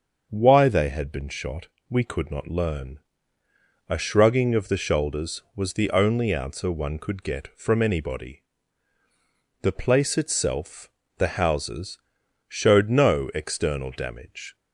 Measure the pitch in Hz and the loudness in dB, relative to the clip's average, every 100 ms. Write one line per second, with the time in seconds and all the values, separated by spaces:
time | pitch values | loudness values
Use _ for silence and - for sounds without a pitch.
0 | _ _ _ 107 117 139 139 95 73 69 | _ _ _ 4 8 8 6 4 0 -2
1 | 71 73 69 - 71 67 - _ _ 123 | -6 -6 -8 -10 -8 -10 -12 _ _ -2
2 | 120 - 73 71 - 85 85 71 65 69 | -2 -4 -4 -6 -4 -2 -2 -4 -10 -14
3 | _ _ _ _ _ _ _ _ - 80 | _ _ _ _ _ _ _ _ -6 -4
4 | - 104 110 127 123 113 98 95 - 78 | 2 6 6 6 2 0 0 -4 0 0
5 | 73 76 82 - _ - 95 - 107 92 | 0 -4 -8 -10 _ -6 -6 -2 0 2
6 | 104 117 113 78 65 - 92 82 71 78 | 2 2 -2 -2 -4 -6 -6 -4 -4 -6
7 | - 98 - 69 - _ - 113 110 87 | -6 -8 -6 -8 -10 _ 0 2 2 0
8 | 73 64 62 67 _ _ _ _ _ _ | -4 -8 -10 -18 _ _ _ _ _ _
9 | _ _ _ _ _ _ 95 - - 131 | _ _ _ _ _ _ -4 -2 0 2
10 | 143 - 151 - 76 65 - - - _ | 2 -2 -2 -2 -2 -4 -8 -18 -20 _
11 | _ _ 87 - 85 73 - 58 92 - | _ _ -4 0 0 0 -4 -10 -12 -16
12 | _ _ _ _ _ - 113 104 104 127 | _ _ _ _ _ 0 6 6 6 4
13 | 131 76 67 78 - - 80 71 65 65 | 4 2 -2 -6 -6 -4 -2 -2 -6 -8
14 | 62 58 - - - _ _ | -8 -10 -18 -16 -18 _ _